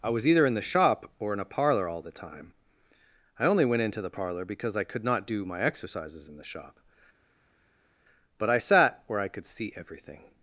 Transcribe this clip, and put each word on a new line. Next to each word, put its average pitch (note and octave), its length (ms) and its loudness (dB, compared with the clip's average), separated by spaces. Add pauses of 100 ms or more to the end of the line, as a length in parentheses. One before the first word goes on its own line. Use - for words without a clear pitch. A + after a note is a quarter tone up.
"I A2 60 -2
was A#2 180 0
either D#3+ 180 6
in B2+ 80 2
the G#2+ 80 -2
shop E3+ 580 2
or G#2 140 -4
in G2+ 60 -2
a F#2+ 60 -4
parlor B2+ 420 0
all E2+ 140 -6
the E2 100 -14
time. D#2 420 -16 (880)
I A2+ 60 0
only F3+ 200 4
went A#2+ 160 2
into G#2+ 200 -2
the F#2 80 -6
parlor F2+ 360 -6
because G#2 320 -6
I G2+ 60 -2
could A2 200 -8
not A2+ 240 -2
do G#2 180 -4
my F2+ 160 -6
exercises E2 640 -6
in D2+ 100 -20
the D2 60 -20
shop. - 360 -14 (1600)
But G#2+ 120 0
I A#2+ 80 4
sat D3+ 520 4
where G#2 120 -2
I G2 80 -2
could - 180 -10
see - 300 -8
everything." - 480 -16 (180)